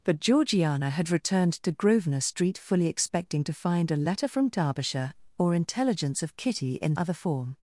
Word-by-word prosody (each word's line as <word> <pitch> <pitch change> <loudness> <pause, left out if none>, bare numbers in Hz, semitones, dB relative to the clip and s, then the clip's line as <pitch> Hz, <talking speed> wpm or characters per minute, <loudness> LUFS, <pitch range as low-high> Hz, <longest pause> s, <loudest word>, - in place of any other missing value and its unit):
But 175 -5 +1
Georgiana 170 - +3
had 170 +4 -2
returned 175 +1 +2
to 180 - 0
Grosvenor 175 -6 +2
Street 180 +7 0
fully 180 -4 +1
expecting 170 -2 -1
to 165 - -5
find 175 +1 0
a - - +2
letter 170 - 0
from 270 0 +1
Derbyshire, 140 - -2 0.2
or 175 -1 +2
intelligence 170 - 0
of 160 - -7
Kitty 165 - -2
in 155 +3 -1
other 180 +1 -1
form. 135 -6 -4
170 Hz, 170 wpm, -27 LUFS, 150-190 Hz, 0.2 s, Georgiana